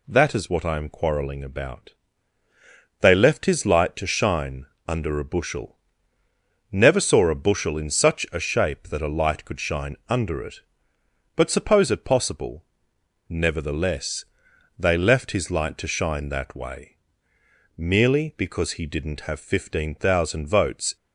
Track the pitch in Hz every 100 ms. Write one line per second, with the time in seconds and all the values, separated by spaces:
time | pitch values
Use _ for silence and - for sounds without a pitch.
0 | - 113 151 113 - 87 85 76 76 -
1 | 80 73 69 69 69 67 67 60 - _
2 | _ _ _ _ _ _ _ - _ _
3 | 98 92 123 151 - 170 107 85 90 -
4 | 98 - 110 85 69 67 67 _ - 82
5 | 76 73 69 87 - 71 53 _ _ _
6 | _ _ _ _ _ _ _ 98 123 196
7 | - 123 87 73 101 101 - 76 76 -
8 | 156 165 - 82 - 120 87 69 - 76
9 | 76 78 78 73 - 71 - 78 71 71
10 | - 123 101 71 55 - _ _ _ _
11 | _ _ _ - 165 196 - 208 147 98
12 | - 127 - - 64 69 _ _ _ _
13 | _ _ _ 82 82 78 73 73 92 73
14 | - - - _ _ _ _ - 90 85
15 | 92 131 - 101 78 87 76 - 80 -
16 | 87 73 71 69 65 65 64 65 - _
17 | _ _ _ _ _ _ _ - 82 98
18 | 123 143 156 - 90 - 82 - 78 80
19 | 76 73 - 76 - 98 - 82 78 71
20 | 95 90 82 82 73 104 73 - - -
21 | _